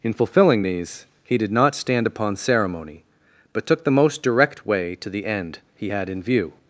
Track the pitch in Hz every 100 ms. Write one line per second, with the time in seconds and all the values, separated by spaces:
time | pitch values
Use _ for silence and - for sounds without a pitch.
0 | 113 107 117 180 190 113 95 90 87 -
1 | - _ _ 123 107 113 139 - - 123
2 | 113 - 104 98 - 117 98 85 78 78
3 | _ _ _ _ _ 110 - 156 151 135
4 | 151 - 127 117 147 - - 98 87 92
5 | 104 98 101 104 82 - _ _ 101 101
6 | 92 95 90 123 80 -